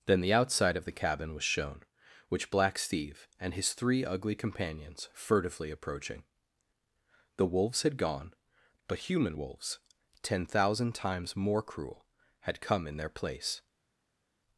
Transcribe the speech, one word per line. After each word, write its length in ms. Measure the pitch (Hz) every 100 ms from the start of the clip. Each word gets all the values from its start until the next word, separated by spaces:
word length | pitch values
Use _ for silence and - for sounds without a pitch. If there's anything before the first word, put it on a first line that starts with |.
Then 160 | - 95
the 120 | 90
outside 440 | 110 127 - 95 87
of 80 |
the 60 | 87
cabin 420 | - 82 76 78
was 100 | 76
shown, 400 | - - 73 71 - _ - - _
which 200 | 90 -
Black 280 | 98 95 -
Steve 500 | - 87 73 73 - _
and 140 | 92
his 200 | 85 92
three 300 | - 123 131
ugly 300 | 131 92 107
companions 760 | 104 113 - 87 78 76 - -
furtively 580 | - - 107 87 - 78
approaching. 520 | 76 - 73 - - - _ _ _ _ _ _ _ _ _ _ -
The 80 |
wolves 380 | 92 92 107 127
had 140 | 156 139
gone, 360 | 82 69 85 _ _ _ _ _ -
but 120 | 92
human 380 | - 180 104
wolves, 440 | 76 69 67 - - _ _ _ _
ten 240 | - 95
thousand 500 | 87 107 98 104 117
times 400 | 113 98 92 87
more 260 | 101 101 107
cruel, 440 | - - 73 - _ _ _ _
had 200 | - -
come 260 | - 101 78
in 100 | 76
their 120 | 78
place. 520 | - 85 65 - - _ _ _ _ _ _ _ _ _